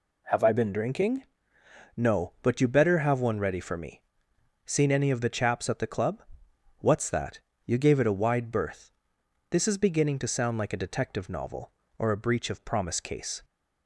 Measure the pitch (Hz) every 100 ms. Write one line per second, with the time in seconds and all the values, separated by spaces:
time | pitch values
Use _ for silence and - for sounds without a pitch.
0 | _ _ - - 110 110 110 98 117 135
1 | 202 262 - _ _ _ _ - - -
2 | 120 98 87 _ 170 - 127 139 165 175
3 | 147 135 123 107 98 92 - 85 76 -
4 | _ _ _ _ _ _ - - 143 139
5 | 143 123 120 - 120 120 - 113 110 -
6 | 127 208 - - - _ _ _ 107 156
7 | - 82 69 - _ _ - 120 147 139
8 | 110 98 113 120 117 113 76 - - _
9 | _ _ _ _ _ 175 220 196 208 156
10 | 151 139 123 - 120 113 104 98 92 -
11 | - 104 92 82 65 65 - _ _ -
12 | 113 104 120 120 - 101 - 110 87 -
13 | - 73 - - _ _ _ _